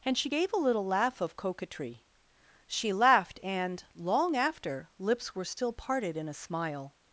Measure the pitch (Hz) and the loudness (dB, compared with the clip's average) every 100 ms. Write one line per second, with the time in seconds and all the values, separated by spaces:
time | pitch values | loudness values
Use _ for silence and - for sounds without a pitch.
0 | 262 254 269 294 370 403 269 220 190 190 | 0 0 0 0 2 2 2 2 2 2
1 | 247 - 165 - 190 180 180 - 131 117 | 2 0 -6 -2 -6 -4 -10 -8 -8 -8
2 | _ _ _ _ _ _ _ - 220 190 | _ _ _ _ _ _ _ -4 -2 4
3 | 247 240 180 - 190 190 185 180 - 170 | 8 6 4 -8 -4 -2 -2 -6 -12 -6
4 | 170 233 349 269 285 - 170 135 156 - | 0 2 2 2 0 -2 -6 -6 -10 -6
5 | 196 240 - 185 180 - 240 233 - 262 | -2 0 -2 -8 -8 -4 -4 -4 -4 -2
6 | 196 160 156 147 - 165 165 143 139 _ | -2 -4 -6 -8 -6 -4 -2 -4 -10 _
7 | _ | _